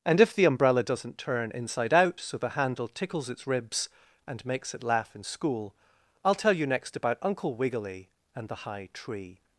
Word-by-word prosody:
And 165 +2 +4
if 225 -1 +9
the 195 - +6
umbrella 130 -4 +6
doesn't 120 +1 -5
turn 120 -5 -3
inside 120 +1 -3
out 175 +1 +6
so - - -6
the 125 - -3
handle 130 -5 -1
tickles 160 - -5
its 125 - -9
ribs 125 -4 -1 0.4
and 120 - -10
makes 130 +1 -4
it - - -11
laugh 115 -1 +1
in 100 - -16
school, 110 - -4 0.5
I'll 195 +1 +5
tell 210 +1 +5
you 155 -5 -1
next 130 -2 -2
about 120 0 0
Uncle 185 - -2
Wiggily 100 -7 -4 0.3
and 115 -3 -9
the - - -8
high 100 -3 -10
tree. 95 -2 -10
125 Hz, 195 wpm, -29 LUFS, 115-155 Hz, 0.5 s, if